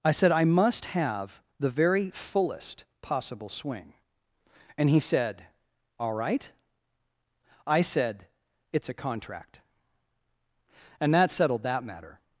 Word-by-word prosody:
I 155 - +5
said 180 +4 +5
I 160 0 +5
must 185 +8 +4
have 110 - -3 0.2
the 140 -1 +1
very 180 +8 +2
fullest 195 0 -3 0.2
possible - - -5
swing, - - -8 0.8
and 150 -1 +4
he 155 +2 +7
said 120 -6 0 0.5
"all 115 -1 -2
right." 195 - -2 1.2
I 155 +2 +5
said 115 - -1 0.5
"It's - - -1
a - - -6
contract" - - -9 1.4
and 150 0 +3
that 180 +2 +6
settled 120 -3 +2
that 125 0 -2
matter. 85 -9 -15
150 Hz, 120 wpm, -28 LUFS, 120-175 Hz, 1.4 s, he